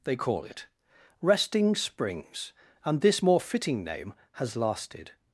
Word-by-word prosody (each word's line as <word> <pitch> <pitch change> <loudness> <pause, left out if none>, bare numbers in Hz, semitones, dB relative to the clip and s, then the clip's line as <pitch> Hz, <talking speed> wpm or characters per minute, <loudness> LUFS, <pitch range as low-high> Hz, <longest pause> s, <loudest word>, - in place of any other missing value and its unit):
They - - -1
call - - -2
it 430 0 -14 0.5
"Resting 210 +3 +4
Springs" 200 - -5 0.3
and 150 -1 0
this 205 -1 +5
more 180 -2 +6
fitting 145 - -2
name 80 -2 -9 0.2
has 120 -5 -5
lasted. 110 -3 -4
180 Hz, 135 wpm, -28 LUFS, -, 0.5 s, more